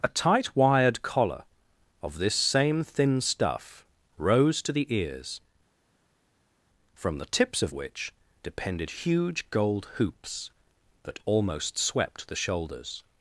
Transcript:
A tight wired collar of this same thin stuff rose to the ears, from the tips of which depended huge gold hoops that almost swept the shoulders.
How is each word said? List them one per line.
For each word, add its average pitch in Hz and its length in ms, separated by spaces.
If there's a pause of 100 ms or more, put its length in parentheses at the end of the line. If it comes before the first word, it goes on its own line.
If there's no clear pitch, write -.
A - 40
tight - 480
wired 135 480
collar 95 400 (580)
of 73 160
this 92 160
same 151 500
thin 139 380
stuff - 640 (320)
rose 127 460
to - 80
the 143 180
ears, 73 520 (1500)
from 80 240
the 67 80
tips - 380
of 80 100
which - 420 (300)
depended 85 460
huge 170 600
gold 104 360 (100)
hoops - 560 (520)
that - 220
almost 101 520
swept - 500
the 92 80
shoulders. 78 680 (160)